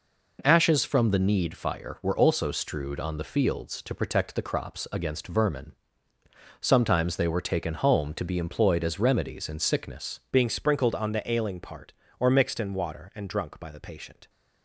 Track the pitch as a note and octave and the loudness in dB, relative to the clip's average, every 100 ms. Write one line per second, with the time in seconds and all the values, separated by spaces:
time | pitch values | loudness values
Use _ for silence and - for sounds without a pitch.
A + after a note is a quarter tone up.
0 | _ _ _ - C3+ E3 E3 D3+ - C3 | _ _ _ -2 4 6 6 2 4 4
1 | A#2 F#2 F#2+ G2+ E2 - D#2 - - - | 4 4 4 4 0 -2 -4 -4 -8 -4
2 | F#2 - C#3 - D2+ C#2+ - D2 C#2 C#2+ | -2 4 4 4 -2 -4 -6 -4 -4 -4
3 | D2+ D#2 - C#3+ A2+ C2+ - - - - | -4 -4 -4 0 0 -2 -8 -12 -10 -6
4 | A2 G2+ - - - E2 F2 - - F2 | 0 0 0 -6 -4 -6 -6 -12 -8 -4
5 | D#2+ D2+ - F#2 G#2+ C#2 D2 - _ _ | -4 -6 -4 0 0 -2 -10 -20 _ _
6 | _ _ _ - - - - B2+ A#2 E2+ | _ _ _ -20 -20 -10 4 4 6 4
7 | E2+ - E2+ E2+ - F2 E2 D#2 C#3 G#2 | 2 0 0 0 -2 -2 -2 0 2 2
8 | D2 - F2 F2 E2+ - G#2 E2+ E2+ E2 | 0 -4 -2 -2 -2 2 2 2 0 0
9 | A#2+ A#2 C#2+ C2+ - D#2 - D3 - C2+ | 0 0 -2 -8 -8 -4 -2 -2 -4 -12
10 | - - _ C3 A#2+ - - D3 A#2+ F2+ | -12 -12 _ 0 0 0 0 2 0 0
11 | G#2+ G#2+ - A#2 A2 F2+ - D2+ C2+ _ | -2 -2 -2 -2 -2 -6 -10 -14 -16 _
12 | _ _ B2+ C3 C3 - G2+ F#2+ E2+ D2+ | _ _ 4 4 2 -2 -4 -2 -4 -6
13 | E2+ G#2+ G2+ G#2 D#2 - D#2+ D2 - D#2 | -12 -8 -4 -4 -6 -10 -12 -12 -14 -12
14 | - - - _ _ _ | -16 -18 -20 _ _ _